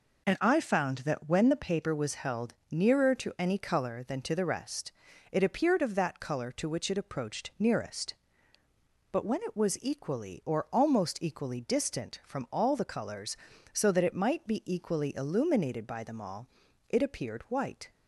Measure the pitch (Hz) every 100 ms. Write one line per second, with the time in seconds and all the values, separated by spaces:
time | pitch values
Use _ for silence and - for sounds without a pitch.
0 | _ _ - 190 208 311 - 185 139 135
1 | 135 - 151 180 240 294 - 160 160 151
2 | 147 - 139 117 120 _ _ 156 208 269
3 | 262 254 - - 180 196 - 165 127 117
4 | 127 135 - 165 175 107 - - - _
5 | - - - 185 185 - 339 359 269 190
6 | 180 - - 139 120 - 160 165 - 196
7 | - - 110 - - _ 220 190 90 -
8 | - - _ _ _ _ _ _ _ _
9 | _ 196 190 294 453 202 208 - 175 -
10 | - 127 101 92 - 156 - 208 302 247
11 | 165 - 165 - 135 123 120 277 - -
12 | 101 - - 143 123 147 233 277 190 135
13 | 104 104 110 - - - - - 208 180
14 | 175 175 208 320 - 214 - 180 - 160
15 | 143 - 139 190 330 269 139 117 110 117
16 | 113 113 101 101 123 _ _ _ _ 240
17 | 269 - 123 110 - 262 185 - - _